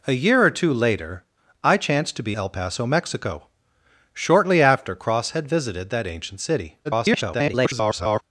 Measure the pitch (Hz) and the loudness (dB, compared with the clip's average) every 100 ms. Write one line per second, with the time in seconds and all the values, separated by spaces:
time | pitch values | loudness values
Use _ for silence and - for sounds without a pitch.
0 | - 131 175 254 190 - 175 123 117 101 | -2 0 2 4 4 2 0 2 2 0
1 | 80 95 _ _ _ _ 139 196 - 147 | -4 -12 _ _ _ _ 2 2 2 -2
2 | 151 - 110 107 95 95 92 - 120 160 | -2 -6 -6 -4 -6 -4 -6 -4 -2 -2
3 | - - 104 78 _ _ _ _ _ _ | -2 -6 -6 -8 _ _ _ _ _ _
4 | _ - - 180 185 175 139 131 - 92 | _ -10 2 4 4 6 6 4 0 -6
5 | - 113 - 160 143 165 120 87 98 120 | -2 -2 -2 -6 -4 -4 -4 -6 -4 -4
6 | 95 82 - 95 - 151 82 _ 151 113 | -4 -8 -12 -10 -4 -4 -4 _ -2 0
7 | 117 - 101 95 139 120 127 120 107 - | 2 0 0 -2 0 2 0 2 -2 0
8 | 107 107 _ | -2 -2 _